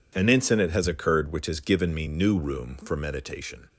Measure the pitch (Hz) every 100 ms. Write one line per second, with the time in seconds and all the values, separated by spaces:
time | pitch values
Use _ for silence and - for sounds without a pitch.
0 | _ 92 104 131 - 110 90 87 87 82
1 | 85 80 76 80 - 76 - 92 87 80
2 | 76 78 101 98 71 65 62 65 - 76
3 | 73 73 - - - - -